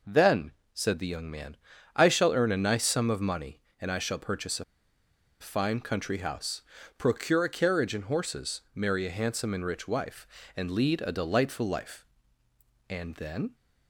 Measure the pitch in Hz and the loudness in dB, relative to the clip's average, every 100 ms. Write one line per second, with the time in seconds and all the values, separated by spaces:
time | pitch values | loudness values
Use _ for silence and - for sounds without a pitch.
0 | - 107 190 117 73 _ _ - - 85 | 4 6 8 6 0 _ _ -2 0 0
1 | 90 85 80 78 73 - - - - - | -2 -4 -6 -8 -10 -14 -20 -20 -8 6
2 | 175 - 170 123 117 95 101 117 - 127 | 6 6 4 4 2 2 2 2 2 2
3 | 117 104 98 87 82 - _ _ 90 92 | 2 2 0 -2 -6 -14 _ _ -4 -4
4 | - 90 - 98 - - - _ _ _ | -2 -4 -4 -4 -4 -6 -8 _ _ _
5 | _ _ _ _ - 104 101 117 - 104 | _ _ _ _ -4 -2 0 -2 -2 -4
6 | - 95 90 69 - - _ - - _ | -2 -4 -4 -6 -6 -8 _ -20 -20 _
7 | 147 - - 165 175 - 170 185 107 104 | 0 0 2 2 2 2 2 4 0 -2
8 | 95 156 170 71 69 - _ - 104 95 | -2 -2 -2 -8 -8 -10 _ -4 0 0
9 | 92 87 117 - 113 95 90 82 - 123 | -2 -2 -2 -2 -2 -2 -2 -4 -4 -4
10 | 90 - - - - - 90 95 139 160 | -4 -12 -20 -20 -12 -6 -2 2 2 2
11 | - 90 82 107 135 - 110 80 - - | -2 -2 2 2 2 -2 -2 -2 -6 -18
12 | _ _ _ _ _ _ _ _ _ 90 | _ _ _ _ _ _ _ _ _ -8
13 | 85 80 78 87 226 _ _ _ | -8 -8 -8 -6 -6 _ _ _